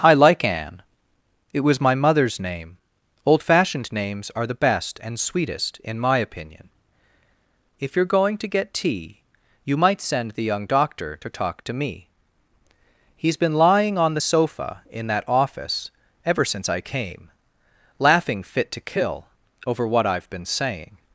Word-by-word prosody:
"I 160 Hz, 0 st, +10 dB
like 150 Hz, +4 st, +7 dB
Anne. 80 Hz, -7 st, -2 dB, 0.7 s
It 145 Hz, -, 0 dB
was 145 Hz, -1 st, +3 dB
my 130 Hz, -2 st, +4 dB
mother's 140 Hz, -5 st, +3 dB
name. 90 Hz, -2 st, -8 dB, 0.5 s
Old 155 Hz, +3 st, +5 dB
fashioned 165 Hz, -, +3 dB
names 100 Hz, -1 st, -5 dB
are 115 Hz, +1 st, -2 dB
the 125 Hz, -, -5 dB
best 100 Hz, -7 st, 0 dB
and 115 Hz, +1 st, -8 dB
sweetest 160 Hz, -, -2 dB
in 110 Hz, +1 st, -7 dB
my 130 Hz, +2 st, +3 dB
opinion. 80 Hz, -9 st, -7 dB, 1.1 s
If 135 Hz, 0 st, -7 dB
you're 185 Hz, +2 st, +3 dB
going 200 Hz, +2 st, +2 dB
to 220 Hz, -, -5 dB
get 195 Hz, -1 st, -2 dB
tea 80 Hz, -5 st, -3 dB, 0.5 s
you 140 Hz, +1 st, -1 dB
might 185 Hz, +4 st, +4 dB
send 115 Hz, -3 st, -2 dB
the 115 Hz, -, -6 dB
young 105 Hz, -2 st, -2 dB
doctor 135 Hz, -, 0 dB
to -, -, -10 dB
talk -, -, -6 dB
to 115 Hz, -, -5 dB
me. 125 Hz, -10 st, -6 dB, 1.1 s
He's 165 Hz, 0 st, -1 dB
been 170 Hz, -1 st, +1 dB
lying 190 Hz, +5 st, +5 dB
on 160 Hz, -1 st, +3 dB
the 155 Hz, -, -2 dB
sofa 160 Hz, +1 st, 0 dB
in 115 Hz, 0 st, -8 dB
that 105 Hz, -1 st, -1 dB
office 130 Hz, +2 st, 0 dB, 0.4 s
ever -, -, +2 dB
since -, -, -2 dB
I -, -, -2 dB
came, -, -, -7 dB, 0.7 s
laughing 145 Hz, -, +4 dB
fit -, -, -3 dB
to -, -, -7 dB
kill -, -, -4 dB, 0.4 s
over 120 Hz, -1 st, -2 dB
what 115 Hz, -1 st, +2 dB
I've 90 Hz, -3 st, -2 dB
been 90 Hz, -3 st, -11 dB
saying." -, -, -3 dB
130 Hz, 160 wpm, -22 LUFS, 105-160 Hz, 1.1 s, I